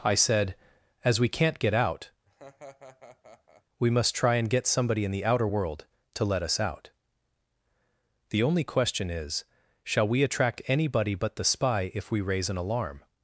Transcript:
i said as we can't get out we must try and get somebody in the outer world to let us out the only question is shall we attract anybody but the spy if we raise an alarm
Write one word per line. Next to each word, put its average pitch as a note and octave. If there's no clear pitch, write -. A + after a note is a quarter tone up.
i G#2+
said G#2
as A2+
we A#2+
can't -
get G#2
out G#2
we A#2+
must A#2+
try A#2+
and A#2
get B2+
somebody A2+
in G2
the G2
outer A#2
world G2
to -
let F#2+
us E2
out G2
the G#2+
only D#3+
question G#2+
is D#2+
shall G#2+
we B2+
attract C3
anybody B2+
but G#2
the F#2+
spy G#2
if G2+
we A2
raise F#2+
an G2
alarm F2+